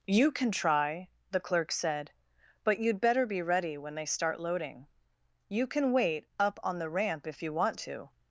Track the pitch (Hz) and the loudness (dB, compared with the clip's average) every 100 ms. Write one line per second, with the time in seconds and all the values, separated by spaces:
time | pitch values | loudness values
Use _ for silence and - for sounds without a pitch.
0 | - 202 294 262 247 196 170 147 147 165 | 4 4 4 2 -2 0 2 2 0 -4
1 | 185 _ _ 185 - 175 160 - 165 147 | -10 _ _ -4 0 0 0 -2 -2 -2
2 | 147 _ _ _ _ _ - 208 226 196 | -6 _ _ _ _ _ 0 2 2 4
3 | 233 247 240 190 170 180 175 147 147 151 | 4 4 2 -2 2 2 2 -6 -6 -6
4 | 156 - 165 165 170 175 147 123 135 _ | -4 0 0 0 -2 -2 -4 -10 -20 _
5 | _ _ _ _ _ 208 254 294 277 254 | _ _ _ _ _ -2 0 0 2 4
6 | 190 156 - - 202 - 190 180 160 170 | 2 -2 -8 0 0 0 -6 -4 -4 -2
7 | 214 156 160 147 160 156 214 - - 131 | -2 -2 -6 -6 -4 0 -2 -2 -10 -10
8 | - _ _ | -12 _ _